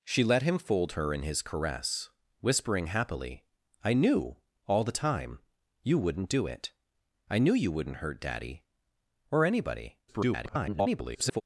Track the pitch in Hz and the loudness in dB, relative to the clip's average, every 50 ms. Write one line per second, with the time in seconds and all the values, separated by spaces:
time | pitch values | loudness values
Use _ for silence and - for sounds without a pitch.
0 | _ - - - 120 110 120 127 131 170 185 170 - - 107 92 90 80 - - | _ 0 2 2 4 4 4 4 4 2 0 -2 0 0 2 2 2 0 -2 -2
1 | 78 73 73 71 67 76 76 - - - - 78 78 78 65 - - - - - | -2 0 -2 -2 -2 -2 -4 -4 -4 -4 -4 -2 -2 -2 -4 -4 -6 -6 -6 -6
2 | - - _ _ _ _ _ _ - 113 131 - - 120 104 92 85 80 92 110 | -8 -12 _ _ _ _ _ _ 0 0 0 0 0 0 0 0 0 0 -2 -2
3 | 120 - 85 65 65 64 64 - _ _ _ _ _ _ _ _ - 107 120 127 | -2 -2 -4 -6 -6 -8 -10 -12 _ _ _ _ _ _ _ _ 0 2 4 6
4 | 160 247 294 196 139 60 - _ _ _ _ _ _ - 101 107 113 117 - - | 6 6 4 2 0 -4 -8 _ _ _ _ _ _ 2 2 2 2 0 -4 -2
5 | - 151 135 139 127 120 123 - _ _ _ _ _ _ _ _ _ 123 165 165 | -2 0 -2 -2 -4 -8 -12 -16 _ _ _ _ _ _ _ _ _ 2 2 4
6 | 92 85 73 90 95 - - 135 101 67 62 - - - _ _ _ _ _ _ | 2 0 0 0 -2 0 0 0 0 -2 -6 -8 -12 -14 _ _ _ _ _ _
7 | _ _ _ _ _ _ - 107 127 165 247 254 160 92 76 78 71 67 69 - | _ _ _ _ _ _ 2 4 4 6 4 4 2 0 0 0 -4 -4 -6 -6
8 | - 78 69 62 - 69 60 57 57 60 67 - _ _ _ _ _ _ _ _ | -6 -6 -6 -6 -8 -8 -6 -6 -8 -10 -12 -14 _ _ _ _ _ _ _ _
9 | _ _ _ _ _ _ 143 156 156 175 226 240 - - 57 55 55 - _ _ | _ _ _ _ _ _ 0 2 2 2 0 0 -2 -4 -6 -6 -8 -14 _ _
10 | _ _ - 110 - 123 107 - - - - 151 - - - - - 254 226 - | _ _ -2 0 0 2 0 -2 -4 -4 -4 -4 -2 -2 0 0 0 0 0 -2
11 | 117 60 - - - - - 113 _ | -4 -8 -6 -2 -4 -2 -2 -2 _